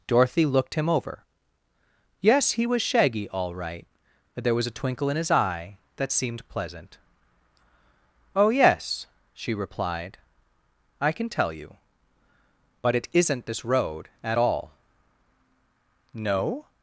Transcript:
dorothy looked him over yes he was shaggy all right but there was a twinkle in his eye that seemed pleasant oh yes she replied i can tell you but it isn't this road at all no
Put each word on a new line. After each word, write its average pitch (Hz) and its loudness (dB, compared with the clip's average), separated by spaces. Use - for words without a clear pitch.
dorothy 127 4
looked 131 0
him 156 0
over - -4
yes 247 4
he 233 0
was 240 0
shaggy 123 2
all 90 -4
right 85 -8
but 117 -8
there 117 2
was 117 0
a 120 -6
twinkle 131 -4
in 143 -2
his 165 -2
eye 95 0
that 135 -4
seemed 120 -6
pleasant 85 -8
oh 208 4
yes 233 2
she - -6
replied 92 -4
i 147 2
can 226 -6
tell 101 0
you 76 -16
but 120 2
it 120 -2
isn't 160 2
this - -8
road 101 -2
at 113 0
all 101 0
no 110 -2